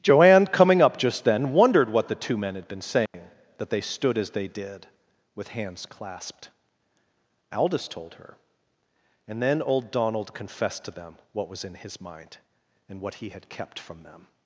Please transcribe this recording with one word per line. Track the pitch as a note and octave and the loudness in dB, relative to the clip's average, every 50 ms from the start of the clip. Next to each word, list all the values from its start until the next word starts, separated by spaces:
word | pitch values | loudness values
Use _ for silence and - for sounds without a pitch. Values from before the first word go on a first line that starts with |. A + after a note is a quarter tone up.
Joanne, | - G3 F3+ D3 E3+ F#3 F#3+ F#3+ G3+ | 6 6 6 8 10 10 10 8 6
coming | F#3+ - - F#3 F#3 F#3 F3+ | 4 4 4 6 6 8 6
up | D#3 B2+ - | 6 4 4
just | - B2+ B2 - - - | 2 -2 0 -2 2 2
then, | A#2+ G#2+ G#2+ C#3 C3 C3 | 2 2 2 0 2 4
wondered | E3+ A3+ C4 A3 E3 B2+ A2 | 4 4 6 6 4 2 4
what | G#2+ A2+ G#2+ | 2 0 0
the | - G#2+ | 0 -6
two | - - - B2+ | -8 -4 -4 -4
men | G#2+ G2+ G2 F#2+ | -4 -4 -6 -8
had | F#2+ F2 | -10 -12
been | _ G2+ F#2+ | _ -14 -12
saying | - - - B2+ A2 - - F2 E2+ F2+ _ _ _ _ _ - | -12 -2 -2 -2 -2 -2 -6 -18 -20 -20 _ _ _ _ _ -12
that | G#2+ - | -8 -4
they | A2+ G2+ | -4 -6
stood | - - - - - C3 A#2 | -4 -8 -8 -2 -2 -2 0
as | A2+ G2+ F#2 | 0 -4 -4
they | - G#2 G2 | -6 -8 -8
did, | F#2 - G#2 G2 G2 G2 F#2+ - - _ _ _ _ _ _ _ _ _ | -6 -8 -10 -10 -10 -12 -16 -20 -20 _ _ _ _ _ _ _ _ _
with | G#2 G2+ - | -14 -14 -10
hands | - A#2 G#2+ F#2+ F2+ - - | -8 -8 -8 -8 -10 -14 -16
clasped. | - - - G#2+ G2 F#2 - - - - _ - - _ _ _ _ _ _ _ _ _ _ _ _ _ _ _ _ _ _ _ _ | -18 -16 -16 -14 -14 -14 -14 -16 -18 -18 _ -20 -20 _ _ _ _ _ _ _ _ _ _ _ _ _ _ _ _ _ _ _ _
Aldous | G2+ G#2 C#3 F3+ F3+ C#3 - | -4 -2 -2 -2 -2 -6 -8
told | - - F2+ E2 E2+ - | -10 -14 -14 -16 -16 -18
her. | - - - - _ _ _ _ _ _ _ _ _ _ _ _ _ _ _ _ _ _ | -20 -20 -20 -20 _ _ _ _ _ _ _ _ _ _ _ _ _ _ _ _ _ _
And | - G#2+ A2+ | -12 -6 -2
then | B2 C3 D3 D#3 | 0 0 0 0
old | D#3 - C3+ C3+ A#2+ G#2 | 0 0 -2 -2 -2 -2
Donald | - B2+ A2+ A2+ A2 A2 G#2 - - | -2 -2 0 0 -2 -4 -6 -8 -12
confessed | - G#2 G2 - - A2+ G2 - - - | -14 -14 -14 -6 -4 -4 -4 -4 -8 -14
to | - | -14
them | F2 F2 F2 E2 D#2+ _ _ _ _ | -14 -14 -16 -16 -20 _ _ _ _
what | G#2 G2 D#2+ | -8 -8 -8
was | F#2+ - - | -10 -12 -12
in | F#2+ F2 | -14 -14
his | - - G#2 - - | -16 -16 -18 -16 -16
mind, | F#2 F2 E2 D#2+ D#2+ D#2+ - - _ _ _ _ _ _ _ _ _ _ | -16 -16 -16 -18 -20 _ -20 -20 _ _ _ _ _ _ _ _ _ _
and | G2 F#2+ | -14 -10
what | F#2+ G2 - | -10 -10 -10
he | - A2+ G2+ | -10 -14 -14
had | - F#2+ - _ | -14 -16 -18 _
kept | - - G2 _ - | -12 -12 -12 _ -12
from | - - - E2 D#2+ D#2+ | -18 -16 -16 -18 -18 -18
them. | D#2 - E3+ F#3 _ _ _ _ | -20 -20 -20 -20 _ _ _ _